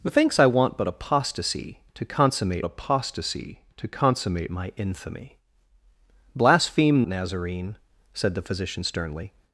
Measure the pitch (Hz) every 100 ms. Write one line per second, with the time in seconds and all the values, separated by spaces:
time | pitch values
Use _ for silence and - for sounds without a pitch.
0 | 165 285 311 - 135 123 127 - 92 -
1 | - 143 139 - - - - - _ -
2 | - - 135 - 95 90 85 - - 135
3 | - - - - 58 - _ - - -
4 | 135 123 - 87 82 90 92 - 98 92
5 | - - - _ _ _ _ _ _ _
6 | _ _ _ 127 120 165 - - 151 143
7 | 113 92 92 92 87 90 90 104 _ _
8 | _ - 104 92 - 95 92 - 90 -
9 | 82 76 - _ _